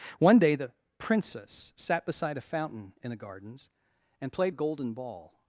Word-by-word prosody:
One 195 +9 +10
day 155 -7 +6
the 140 -4 -8 0.3
Princess 220 -5 -3
sat 170 -1 -2
beside 165 -3 -3
a - - -8
fountain 115 -10 -7
in 125 - -9
the 120 - -7
gardens, 105 +6 -16 0.5
and 135 -1 -7
played 185 +4 0
a - - -5
golden 150 -6 -4
ball. 125 -1 -12
145 Hz, 175 wpm, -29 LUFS, 120-165 Hz, 0.5 s, One